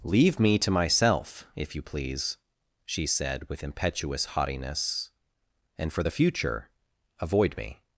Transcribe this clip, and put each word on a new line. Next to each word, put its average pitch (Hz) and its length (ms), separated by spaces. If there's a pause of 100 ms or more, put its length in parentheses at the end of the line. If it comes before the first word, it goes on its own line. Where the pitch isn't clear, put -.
"Leave 123 360
me 107 180
to - 140
myself, 87 720 (100)
if - 200
you 73 60
please," 67 560 (480)
she - 200
said, 67 440
with - 140
impetuous 71 640
haughtiness, 67 880 (640)
"and 80 160
for 85 100
the 80 100
future 71 580 (500)
avoid 95 380
me." - 240 (160)